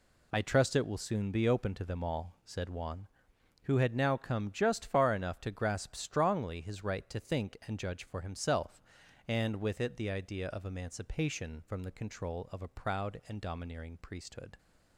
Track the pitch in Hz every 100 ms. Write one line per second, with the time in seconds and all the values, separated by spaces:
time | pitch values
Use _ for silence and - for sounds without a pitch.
0 | _ _ _ 107 104 135 131 143 107 101
1 | - 107 98 107 113 123 107 92 92 87
2 | 85 80 85 - - - 87 87 82 85
3 | 101 _ _ _ _ _ - 135 127 117
4 | 139 135 - 117 104 - 214 226 - 139
5 | 135 104 90 90 113 98 110 101 - -
6 | - 151 165 196 95 85 82 98 101 95
7 | - 107 - 156 98 - - 107 95 90
8 | - 92 95 95 - 120 78 - - -
9 | - - - 113 113 101 107 98 120 -
10 | 104 98 92 95 92 101 95 92 90 -
11 | 95 - 156 - 82 78 - 95 90 -
12 | 110 - 90 85 - 92 92 - - 95
13 | 101 104 - 107 92 85 85 82 82 82
14 | - 90 - - - - _ _ _